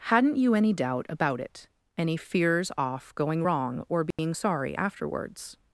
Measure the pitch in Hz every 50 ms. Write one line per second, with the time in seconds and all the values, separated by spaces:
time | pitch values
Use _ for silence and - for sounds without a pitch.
0 | - - 233 233 254 285 302 269 254 247 220 214 214 220 202 - 127 127 127 127
1 | 131 - 160 - 165 143 131 120 131 - _ - - _ _ _ _ _ _ -
2 | 170 165 160 160 - - - 185 170 170 170 175 185 - - - 139 131 127 135
3 | - - - - 147 151 160 165 165 180 170 143 131 123 123 127 - _ 170 170
4 | 160 156 - - 160 165 165 - - 208 175 143 135 139 - - 185 202 - -
5 | 156 151 - - - - - - - - - _ _ _